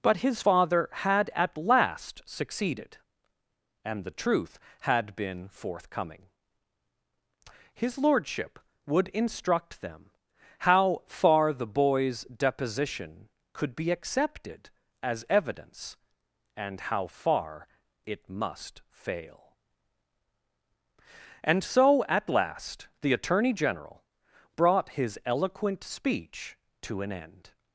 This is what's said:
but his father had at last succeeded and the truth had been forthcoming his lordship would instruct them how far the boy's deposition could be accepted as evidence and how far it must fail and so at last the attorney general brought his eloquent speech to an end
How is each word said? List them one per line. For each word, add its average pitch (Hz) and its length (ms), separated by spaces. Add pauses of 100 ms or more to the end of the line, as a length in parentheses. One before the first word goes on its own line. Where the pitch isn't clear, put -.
but 214 160
his 226 240
father 175 540
had 196 420
at 175 240
last 170 680
succeeded - 720 (880)
and 107 200
the 87 80
truth 160 480 (220)
had 117 340
been 95 320
forthcoming 90 800 (1500)
his 240 240
lordship 269 640 (260)
would 165 240
instruct - 720
them 85 300 (480)
how 185 460
far 156 480
the 123 140
boy's 135 560
deposition 117 1040 (240)
could 131 220
be 165 160
accepted - 760 (320)
as 120 260
evidence - 720 (580)
and 98 260
how 101 240
far 82 600 (380)
it 104 240
must 95 500 (100)
fail - 680 (1900)
and 175 180
so 262 460
at 180 220
last - 580 (140)
the 143 100
attorney 202 400
general 113 500 (540)
brought 175 340
his 117 340
eloquent 180 600
speech - 760 (240)
to 98 200
an 101 100
end 82 400 (240)